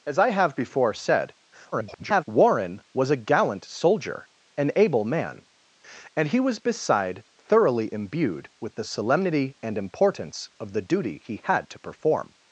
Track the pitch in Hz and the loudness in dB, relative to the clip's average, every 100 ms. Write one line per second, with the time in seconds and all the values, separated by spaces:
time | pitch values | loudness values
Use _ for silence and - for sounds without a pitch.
0 | - 143 233 196 175 139 120 139 120 - | -2 2 2 4 0 0 -4 2 0 0
1 | - 127 69 _ _ - - 120 107 - | 0 0 0 _ _ -20 -6 -6 -6 -12
2 | - 196 - 110 226 147 92 95 _ - | 0 0 2 4 4 4 -2 -8 _ -2
3 | 131 143 107 147 185 98 - - 165 208 | 0 0 2 2 2 -2 -8 0 2 2
4 | 90 - - _ _ - 143 - 214 127 | -2 -10 -14 _ _ -4 0 4 4 2
5 | 107 160 90 58 _ _ _ _ - - | 0 -4 -4 -10 _ _ _ _ -20 -20
6 | - - 156 240 262 226 247 233 - 110 | -8 -4 0 2 0 -2 -4 -4 0 0
7 | 95 92 - _ - 220 175 120 110 104 | 0 -6 -16 _ 2 4 4 2 -2 -6
8 | 101 156 131 76 - _ 110 - 104 - | -6 -2 -2 -2 -10 _ -10 -8 -8 -4
9 | 107 151 190 151 135 - 110 104 98 - | 0 0 2 0 -2 -6 -6 -6 -8 0
10 | 196 185 82 - - _ 110 104 92 190 | 0 0 -12 -12 -16 _ -6 -6 -2 -2
11 | 127 73 - 104 - 160 76 - - - | -2 -8 -10 -8 -2 -2 -2 -16 -16 -4
12 | 156 127 - _ _ | 0 0 -4 _ _